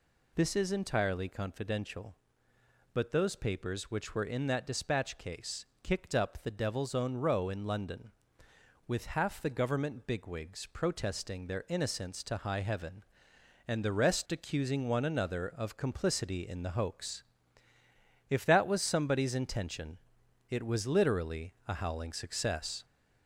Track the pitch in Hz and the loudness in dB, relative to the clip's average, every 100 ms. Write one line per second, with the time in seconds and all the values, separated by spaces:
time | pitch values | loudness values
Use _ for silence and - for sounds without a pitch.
0 | _ _ _ - 165 208 185 196 185 117 | _ _ _ 2 2 2 0 -2 0 2
1 | 98 92 95 - 95 - 101 107 101 - | 2 2 -2 -4 -6 -4 -2 -2 -2 -8
2 | 107 - _ _ _ _ _ _ _ 123 | -12 -18 _ _ _ _ _ _ _ 0
3 | 117 160 190 - 117 95 92 98 - 107 | 2 4 2 0 -2 0 -2 -4 -2 -4
4 | - 110 101 123 139 127 - 123 - 143 | -2 -2 -2 0 0 0 -2 -6 0 0
5 | 131 - - 82 - - - _ - 185 | 0 -8 -8 -8 -8 -10 -12 _ -2 -2
6 | - 131 101 - - 107 107 120 139 127 | 2 2 2 -2 -8 -2 -2 0 0 0
7 | 127 123 156 110 92 98 101 104 92 87 | 0 0 2 2 2 -2 -2 -2 -2 -8
8 | - _ _ _ - - - _ - 120 | -12 _ _ _ -20 -20 -20 _ -4 -4
9 | - 156 196 - 156 123 127 139 147 123 | 0 0 0 0 -4 0 2 2 0 -4
10 | - 113 - 85 82 - - - 170 170 | -4 -4 -2 -6 -6 -10 -12 -2 -2 0
11 | 104 - - 92 90 95 - 175 151 - | -2 -2 -6 -6 -2 -4 -2 0 0 -2
12 | 92 92 - 107 104 98 98 101 82 95 | -6 -6 -6 -4 0 0 0 -2 -4 -10
13 | - _ - - - - - 113 104 101 | -18 _ -20 -20 -20 -16 -2 0 2 6
14 | 143 180 - 165 - 147 131 139 123 120 | 4 4 -4 -6 -2 0 2 0 2 2
15 | 147 151 92 90 90 - 107 - 131 - | 2 0 0 0 -4 -4 -6 -2 -4 0
16 | 190 - 95 92 87 90 90 87 95 - | 0 0 -2 -2 -4 -4 -2 0 0 -2
17 | - - _ _ _ - _ _ _ _ | -10 -10 _ _ _ -20 _ _ _ _
18 | _ _ _ 135 - 175 185 196 - 165 | _ _ _ 2 8 8 8 2 2 2
19 | 147 135 135 127 131 117 90 - 78 85 | 4 2 2 0 0 -2 -2 -4 -8 -12
20 | - _ _ _ _ 123 113 117 107 180 | -18 _ _ _ _ -4 0 0 4 4
21 | 175 95 80 80 82 _ - 90 90 80 | 6 4 0 -4 -6 _ -6 -2 -2 -2
22 | 82 - - - 117 80 - - - _ | -4 -6 -6 -2 0 0 -4 -10 -12 _
23 | _ _ | _ _